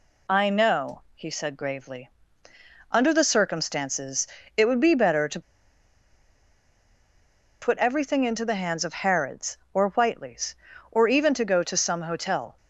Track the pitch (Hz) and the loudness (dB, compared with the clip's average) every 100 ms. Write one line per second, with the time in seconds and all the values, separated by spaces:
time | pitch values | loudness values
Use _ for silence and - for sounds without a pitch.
0 | _ _ - 196 202 202 220 160 131 - | _ _ -2 0 2 2 2 2 -2 -10
1 | _ - 160 - 151 139 139 135 135 127 | _ -14 -10 -8 -8 -6 -8 -8 -12 -16
2 | 127 _ _ _ - - - - - 226 | -16 _ _ _ -20 -20 -20 -20 -2 2
3 | 277 311 - 226 185 165 - 147 139 - | 4 4 2 2 0 -2 -6 -6 -6 -8
4 | 135 131 - - - - 220 247 320 294 | -6 -8 -8 -12 -6 2 2 4 4 4
5 | 196 151 147 175 _ _ _ _ _ _ | 4 2 -2 -6 _ _ _ _ _ _
6 | _ _ _ _ _ _ _ _ _ _ | _ _ _ _ _ _ _ _ _ _
7 | _ _ _ _ _ _ - - 233 285 | _ _ _ _ _ _ -2 2 2 0
8 | 277 285 247 220 226 202 180 165 170 - | 0 0 0 -2 -4 -2 -2 -4 -4 -2
9 | 196 175 131 - - - _ 190 202 240 | 0 2 0 -8 -12 -14 _ 0 0 2
10 | 233 - 131 117 - - - - - 220 | 0 -2 -14 -10 -10 -10 -20 -20 -4 2
11 | 226 269 302 262 208 180 170 185 - 170 | 4 4 2 0 0 0 0 -2 -2 -4
12 | 165 165 190 165 117 - | -6 -6 -2 -4 -4 -16